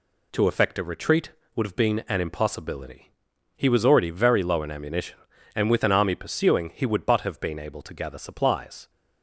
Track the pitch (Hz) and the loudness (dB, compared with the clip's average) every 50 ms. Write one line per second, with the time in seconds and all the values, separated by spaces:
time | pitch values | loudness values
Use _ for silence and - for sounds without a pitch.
0 | _ _ _ _ _ _ - - 107 92 - - 107 - - 101 90 85 85 - | _ _ _ _ _ _ 0 2 2 2 4 2 0 0 0 -8 -6 -6 -8 -6
1 | - - 156 165 - - _ _ _ _ _ - 107 101 - - 113 110 107 107 | 0 0 0 0 0 -6 _ _ _ _ _ -4 -4 -4 0 0 0 0 0 -2
2 | - - 110 92 90 82 - - 110 107 - - 80 80 76 69 67 64 64 64 | -4 -4 -2 -2 -2 -4 -2 -2 -2 -2 -2 -6 -8 -8 -8 -8 -10 -14 -16 -20
3 | _ _ _ _ _ _ _ _ _ _ _ _ 143 131 120 110 101 131 151 127 | _ _ _ _ _ _ _ _ _ _ _ _ 2 2 2 4 6 6 6 6
4 | 90 85 82 90 113 123 123 104 90 87 87 80 76 76 76 73 73 73 78 90 | 4 0 -2 0 2 2 4 2 2 0 0 0 -2 -4 -6 -8 -8 -4 -4 -4
5 | - - - _ _ _ _ _ - - _ 110 104 110 117 117 - 104 98 98 | -4 -4 -16 _ _ _ _ _ -20 -10 _ -2 2 2 2 2 4 4 4 4
6 | 104 98 90 - - 101 - - 196 185 135 90 85 82 - - 135 117 107 98 | 4 2 0 -4 -6 -12 -6 0 2 2 2 2 0 -6 -6 -6 -2 -2 -2 -2
7 | - - 120 113 - 95 82 _ - 82 78 78 76 76 71 73 - - 85 - | 2 0 0 0 0 -6 -6 _ -6 -6 -6 -6 -10 -10 -12 -12 -14 -14 -10 -10
8 | 85 78 71 73 - - - - 135 135 101 67 - - - - - _ _ _ | -10 -10 -8 -12 -14 -14 -4 0 0 0 0 0 -6 -16 -20 -20 -20 _ _ _
9 | _ _ _ _ | _ _ _ _